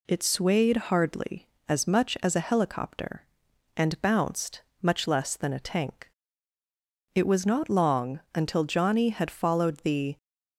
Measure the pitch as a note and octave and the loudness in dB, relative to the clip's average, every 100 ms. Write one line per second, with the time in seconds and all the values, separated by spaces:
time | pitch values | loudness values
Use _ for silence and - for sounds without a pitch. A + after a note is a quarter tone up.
0 | - F3 - - F#3 G#3 A3+ A#3 - F3+ | -2 -2 0 0 2 4 4 2 2 2
1 | E3 - - - _ _ - D3 - G#3 | 2 -2 -8 -8 _ _ -2 -2 2 2
2 | B3+ - F#3 E3+ - A#3 F#3+ - - - | 0 -2 0 0 0 0 0 -4 -8 -8
3 | - - _ _ _ _ _ - D#3+ D#3+ | -10 -10 _ _ _ _ _ -2 0 0
4 | F#3+ A3 D3+ - - - _ _ F3 F3 | 0 2 0 -4 -10 -12 _ _ 0 0
5 | - C#3+ C3+ - D3 C3 - F3 C3+ _ | 0 0 0 -4 -4 -4 -4 -4 -4 _
6 | - _ _ _ _ _ _ _ _ _ | -20 _ _ _ _ _ _ _ _ _
7 | _ F#3+ F#3 F#3+ F#3+ B3+ D#4 G3 D#3+ C3 | _ 0 2 2 2 0 0 2 4 2
8 | B2 D3 _ E3+ D#3 E3+ D3+ E3+ F#3 A3 | -2 -8 _ -4 -2 0 0 0 2 2
9 | A#3 G#3+ E3+ - E3+ E3+ E3+ D3+ D#3+ D3 | 0 0 -6 -2 0 2 0 0 -2 -2
10 | C#3 D3 _ _ _ | -4 -8 _ _ _